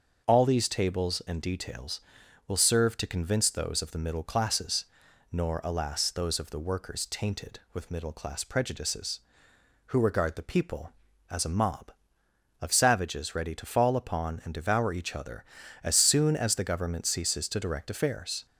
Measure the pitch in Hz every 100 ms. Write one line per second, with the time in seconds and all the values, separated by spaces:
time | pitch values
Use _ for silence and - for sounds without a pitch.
0 | _ _ - 120 127 127 - - 92 92
1 | 90 87 - 85 90 90 - 60 65 -
2 | _ - - - - 98 - 117 117 -
3 | - 90 85 107 - - 80 80 - 82
4 | 80 82 - 117 110 - - - - _
5 | - _ _ 87 82 82 85 85 76 73
6 | - - 87 - 78 78 85 92 - -
7 | - - 104 95 - - _ 87 - 85
8 | 82 - 73 71 - 131 127 - 78 -
9 | - - _ _ - _ _ _ _ 127
10 | 110 95 82 - - 180 - 73 82 _
11 | _ _ _ 82 78 92 107 78 - -
12 | _ _ _ _ _ _ - - 127 113
13 | 87 76 76 82 82 78 - 117 123 127
14 | - 85 82 80 87 80 78 110 113 87
15 | - 76 65 58 - - - - - -
16 | - 147 151 156 113 - 95 87 87 85
17 | - - 85 - - 104 95 73 - -
18 | 151 110 - - -